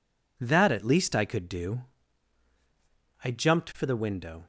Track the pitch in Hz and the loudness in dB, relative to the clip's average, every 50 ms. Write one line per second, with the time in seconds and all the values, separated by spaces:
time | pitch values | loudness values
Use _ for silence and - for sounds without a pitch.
0 | _ _ _ _ _ _ _ _ 123 117 147 175 202 196 123 98 98 113 143 180 | _ _ _ _ _ _ _ _ -2 2 4 6 6 4 2 0 2 2 4 4
1 | - - - 113 107 - - 107 87 87 95 87 85 92 113 127 123 _ _ _ | 4 2 0 0 0 0 -4 -6 -6 -6 -6 -6 -4 -4 -6 -6 -8 _ _ _
2 | _ _ _ _ _ _ _ _ _ _ _ _ _ _ _ _ _ _ _ _ | _ _ _ _ _ _ _ _ _ _ _ _ _ _ _ _ _ _ _ _
3 | _ _ _ _ - 131 120 - - 160 165 170 - - - - 160 135 127 110 | _ _ _ _ -6 -6 -4 0 2 2 2 2 0 -6 -8 -6 -2 -2 -2 -2
4 | 110 107 101 90 85 82 82 85 85 | -2 -2 -4 -4 -8 -10 -14 -14 -16